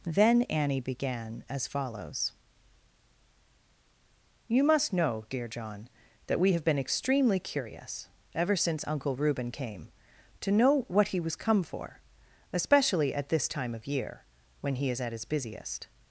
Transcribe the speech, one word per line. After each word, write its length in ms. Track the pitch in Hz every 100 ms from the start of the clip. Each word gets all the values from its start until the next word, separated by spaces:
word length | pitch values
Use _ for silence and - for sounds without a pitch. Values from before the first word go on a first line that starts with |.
Then 360 | - 160 214 240
Annie 380 | 240 156 147 135
began 600 | 127 127 135 123 110 120 -
as 200 | 139 -
follows: 680 | 147 131 107 80 - - _ _ _ _ _ _ _ _ _ _ _ _ _ _ _ _ _ _ _ _ _ _
'You 160 | 240
must 300 | 294 302 -
know, 320 | 175 151 110 107
dear 180 | 127 117
John, 420 | 120 110 104 117 _ - _
that 140 | - -
we 140 | 190
have 100 | 170
been 160 | 160 143
extremely 600 | 135 - - 277 254 190
curious, 680 | - 143 117 - 127 - - _ _
ever 220 | 151 175
since 320 | 196 - 156 -
Uncle 280 | 151 139
Reuben 360 | 131 147 135 120
came, 380 | - 120 98 78 _ _ - - -
to 100 | -
know 340 | 208 254 294 -
what 220 | 180 196
he 100 | 185
was 160 | 165
come 260 | - - 214
for, 380 | 165 - - - _ _ - _ _
especially 640 | 180 - 285 262 170 143
at 160 | - 139
this 180 | 156 -
time 280 | 147 123
of 100 | 117
year, 380 | 135 143 110 - _ _ _ _
when 140 | 143
he 140 | 131 135
is 100 | 123
at 120 | 123
his 140 | 113
busiest. 600 | - 151 127 - - - - _ _